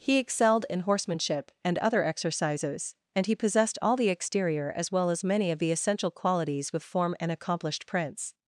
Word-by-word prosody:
He 270 -1 +4
excelled 230 -3 +4
in 180 - -3
horsemanship 175 -6 -1
and 180 0 +1
other 220 0 +3
exercises; 155 -2 -2 0.2
and 190 -1 +2
he 220 - +3
possessed 220 0 +2
all 235 +4 +3
the 235 -4 +3
exterior, 170 -5 0
as 170 0 -3
well 185 -2 +2
as 170 +3 -1
many 195 -2 +2
of 160 - -4
the 165 -1 +1
essential 200 +2 +1
qualities 160 -5 -1
with 165 -2 -4
form 175 -2 -1
an 165 0 -2
accomplished 165 -2 -4
prince. - - -3
180 Hz, 180 wpm, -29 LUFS, 165-205 Hz, 0.2 s, He